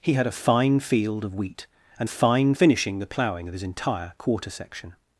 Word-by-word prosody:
He 165 - +1
had 130 -2 +1
a - - -3
fine 130 +4 +3
field 110 -5 -1
of 105 -3 -6
wheat, 95 -1 -8 0.3
and 115 - -3
fine 125 +4 +3
finishing 110 - +4
the 100 - -7
ploughing 100 -8 -3
of 85 - -11
his 95 +1 -9
entire 90 -1 -5
quarter - - -3
section. 85 +1 -13
110 Hz, 195 wpm, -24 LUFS, 95-130 Hz, 0.3 s, finishing